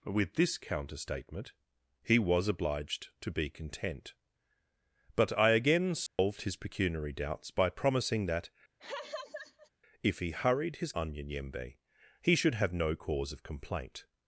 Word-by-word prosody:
With 100 -2 0
this 170 +5 +3
counter 70 -2 -5
statement - - -7 0.5
he 115 - +6
was 90 -3 +3
obliged 75 -7 -2
to - - -5
be - - -2
content. 80 -2 -7 1.0
But - - +3
I 110 +1 +8
again 155 +11 +5
solved 100 - 0
his 100 -4 -3
pecuniary 80 -8 -2
doubts - - -5
by 95 -1 +4
promising 120 0 +1
that, 85 -1 -2 1.5
if - - +1
he 85 -2 -2
hurried 140 - +1
his 170 -4 -4
Unyanyembe, 70 -5 -6 0.4
he 175 0 +7
should 160 -4 +4
have 100 -5 +1
no 80 -3 0
cause 70 -3 -3
of - - -13
complaint. - - -8
95 Hz, 135 wpm, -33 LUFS, 75-120 Hz, 1.5 s, I